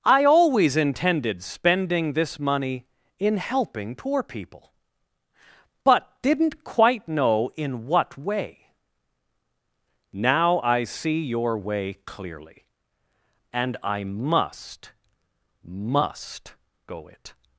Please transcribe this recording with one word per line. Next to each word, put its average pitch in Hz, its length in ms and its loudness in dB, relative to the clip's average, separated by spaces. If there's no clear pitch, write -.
"I 269 200 6
always 277 520 6
intended 143 680 0
spending 170 680 0
this 156 260 -2
money 139 480 -2
in 208 180 2
helping 160 580 -4
poor 277 300 -4
people, - 480 -12
but - 380 2
didn't 294 420 0
quite 233 440 2
know 123 480 2
in 131 300 -6
what 147 320 0
way 160 520 -8
now 147 500 2
I 120 240 0
see 160 360 -6
your 117 360 -4
way 98 360 -4
clearly, 82 600 -14
and 123 300 -2
I 101 200 -4
must, 107 880 -4
must 101 920 -6
go 85 200 -12
it. - 260 -20